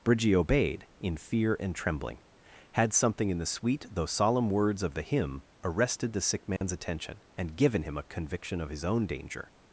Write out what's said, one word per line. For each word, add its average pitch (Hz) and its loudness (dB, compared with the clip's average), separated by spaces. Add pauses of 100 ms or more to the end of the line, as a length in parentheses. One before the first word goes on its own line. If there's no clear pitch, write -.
Bridgie 113 6
obeyed, 90 2 (120)
in 87 -2
fear 110 0
and 92 -4
trembling. 71 -4 (480)
Had 113 2
something 110 2
in 90 0
the 82 -2
sweet 120 -2
though 85 0
solemn 117 2
words 104 2
of 82 -2
the 80 -4
hymn 71 -2 (200)
arrested 110 0
the 101 -2
sick - -2
man's 95 -2
attention - -6 (160)
and 82 -4
given 110 2
him 73 -6
a 73 -6
conviction 85 -6
of 76 -4
his 76 -8
own 107 0
danger? - -8 (220)